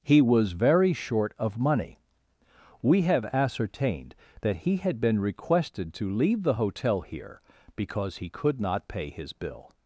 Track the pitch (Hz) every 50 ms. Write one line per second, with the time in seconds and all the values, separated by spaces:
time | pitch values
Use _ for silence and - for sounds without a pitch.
0 | _ - 143 147 135 117 120 113 110 98 87 87 117 131 156 180 190 190 156 -
1 | - - 120 110 104 107 - - 107 110 101 113 127 147 151 120 - - - _
2 | _ _ _ _ _ _ _ _ _ _ _ - - - - _ - 120 175 202
3 | 170 170 175 131 110 - - 135 139 123 - - 113 104 - - 139 127 90 69
4 | 64 62 - _ - _ _ - - 107 98 80 - 175 196 180 190 190 143 113
5 | 120 117 110 104 98 101 98 - - - 165 180 160 - _ - 90 82 - -
6 | 107 95 98 110 139 196 233 220 185 160 117 104 113 101 - - - 123 104 92
7 | 85 - - 69 55 - - - _ _ _ _ _ - _ - 104 - - 107
8 | 98 98 - - 92 87 - - - 147 143 127 104 95 90 101 _ - - 98
9 | 78 73 - - 78 - - _ 87 76 67 - - - _ _ _